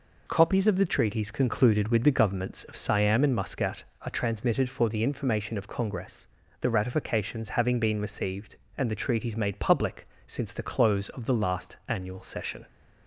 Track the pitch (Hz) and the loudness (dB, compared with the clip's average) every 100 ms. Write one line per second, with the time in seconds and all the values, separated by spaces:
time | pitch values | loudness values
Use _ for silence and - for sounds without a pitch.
0 | _ - - - 156 190 196 190 196 - | _ -20 -4 2 4 4 4 2 2 2
1 | 110 110 104 - 127 - 123 107 104 117 | 0 0 -4 0 0 4 4 6 2 4
2 | 135 131 104 95 92 - - - - 104 | 4 4 2 2 -4 -6 -6 -4 0 2
3 | 104 113 143 120 - - 104 - - _ | 4 4 2 0 -2 -2 -2 -2 -16 _
4 | 127 - 120 113 127 113 127 - 113 107 | -6 -2 -2 0 0 0 -2 0 0 2
5 | 113 - 131 107 - 107 - - 110 92 | 0 0 0 0 -2 -6 -6 -4 -4 -4
6 | 87 - - _ _ _ 127 113 113 156 | -8 -16 -20 _ _ _ 0 2 0 -2
7 | - 113 - 113 113 - 120 123 110 107 | 0 -2 -2 -6 -2 0 2 2 0 0
8 | 104 - 98 95 - - _ - 120 107 | -2 -2 -4 -4 -10 -20 _ -4 -4 -2
9 | - 117 113 107 101 - - 165 214 - | 0 0 0 -2 -2 -2 2 2 2 -4
10 | - - - - 113 - - - 113 101 | -20 -20 -8 -4 -4 -6 -6 2 4 2
11 | 98 - 120 120 95 90 - - - 104 | -2 -6 -2 0 0 -2 -6 -12 -6 -6
12 | 92 92 - - - - - _ - _ | -6 -10 -8 -6 -6 -8 -14 _ -20 _